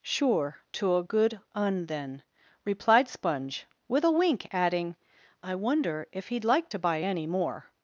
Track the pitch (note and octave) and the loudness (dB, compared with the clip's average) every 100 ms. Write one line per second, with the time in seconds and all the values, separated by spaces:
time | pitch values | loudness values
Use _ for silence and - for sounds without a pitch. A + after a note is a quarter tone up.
0 | - - C#4 F#3+ C#3+ - _ - G3 F3+ | -6 0 2 2 0 -6 _ -4 2 2
1 | F3 G#3+ A3 G#3+ _ G#3 G3+ F#3+ E3 D3+ | 2 2 2 0 _ -2 0 0 -2 -6
2 | C#3 C3+ _ _ _ _ - G3+ - A3+ | -6 -10 _ _ _ _ -6 -2 6 6
3 | C4 - F3+ C#3+ C3+ - - _ _ C4+ | 4 -2 -2 -2 -4 -10 -14 _ _ 2
4 | E4 D#4+ F4+ B3+ - F#3 F3 F3 E3+ F3 | 2 4 2 0 -2 0 2 2 -4 -8
5 | _ _ _ _ F#3 F#3 G#3+ D#4 G#3+ D#3 | _ _ _ _ -8 -4 0 0 0 -4
6 | - F#3 - A#3+ A3 D4 E4 F3+ F3 D#3+ | -6 -10 -6 -2 2 0 0 -4 -2 0
7 | F#3+ F#3 D#3 F#3 D#3 A2+ - _ | -2 -2 -2 -2 -2 -4 -14 _